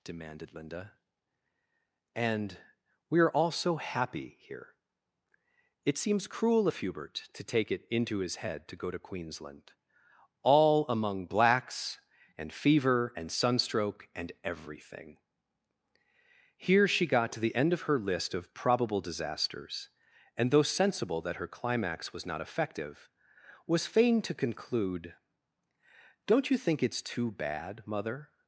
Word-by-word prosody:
demanded 80 -3 -13
Linda. 85 +6 -13 1.2
"And 110 -5 -2 0.5
we 160 +3 +4
are 165 -1 +6
all 160 +4 +3
so 170 +1 0
happy - - -4
here! 435 +3 -16 1.1
It - - +1
seems 210 -3 0
cruel 225 -3 +2
of 160 - +1
Hubert 90 -4 -7
to - - -11
take - - -1
it - - -4
into 115 -3 -1
his 90 -3 -3
head - - -8
to - - -11
go - - -6
to - - -8
Queensland, 75 -5 -12 0.7
all 150 +2 +7
among 105 -6 -2
blacks, 115 +6 +2 0.4
and 80 0 -10
fever, 130 -5 +3
and 80 -1 -9
sunstroke, 115 -4 +1
and 85 0 -8
everything." 80 -3 -10 1.4
Here 200 +2 +6
she 185 -2 +3
got 120 -5 +2
to - - -8
the 115 +1 -1
end 150 +8 +3
of 175 - -1
her 150 -2 +2
list 95 -5 -2
of 90 -1 -7
probable 120 -4 +1
disasters, 85 -3 -4 0.5
and 120 +2 +1
though 150 +1 +7
sensible 180 - +1
that - - -5
her - - -6
climax 115 -9 -4
was - - -9
not - - -6
effective, 75 0 -6 0.6
was 170 0 +1
fain 230 0 +5
to 175 -4 -5
conclude, 90 -7 -4 1.1
"Don't 265 +7 +4
you 265 - +5
think 160 - -1
it's 125 - 0
too 120 -2 -4
bad, 100 +4 -7
mother?" 110 +8 -6
120 Hz, 135 wpm, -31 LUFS, -, 1.4 s, all